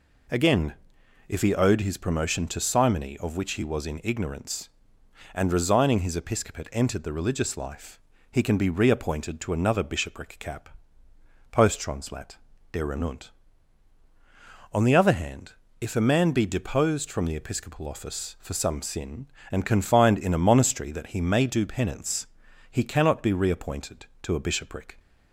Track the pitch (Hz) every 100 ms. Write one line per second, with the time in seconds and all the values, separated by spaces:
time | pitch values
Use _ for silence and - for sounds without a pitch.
0 | _ _ _ 120 160 113 76 - - _
1 | _ _ - 98 101 92 95 107 98 87
2 | 90 80 80 - 85 - - 123 127 90
3 | 69 71 85 82 95 - 78 78 76 76
4 | 107 117 76 69 - - - _ _ _
5 | _ _ - - 95 87 87 107 139 110
6 | 87 82 - 113 - - 80 113 123 95
7 | 80 76 92 139 - - 67 - - -
8 | _ _ _ 127 117 101 95 85 123 120
9 | - 78 73 78 - 82 95 110 76 78
10 | - - 71 - - 71 - - _ -
11 | - - - _ _ - 107 - - 69
12 | - 69 - - - - _ 85 76 71
13 | 82 - - _ _ _ _ _ _ _
14 | _ _ _ - - - - 104 117 147
15 | 196 95 73 67 - - _ _ 117 120
16 | 113 151 175 127 101 90 - 131 160 151
17 | - - 85 78 - 98 - - 76 69
18 | 71 - - - - 92 95 76 - -
19 | 69 73 135 - - 92 - 110 - 117
20 | 117 98 90 85 92 123 127 - 71 80
21 | - 95 87 104 131 117 104 - 107 69
22 | - - - - - - - - 117 151
23 | 156 - 110 92 95 85 - 73 - -
24 | - - - 80 76 82 - - - -
25 | _ _ _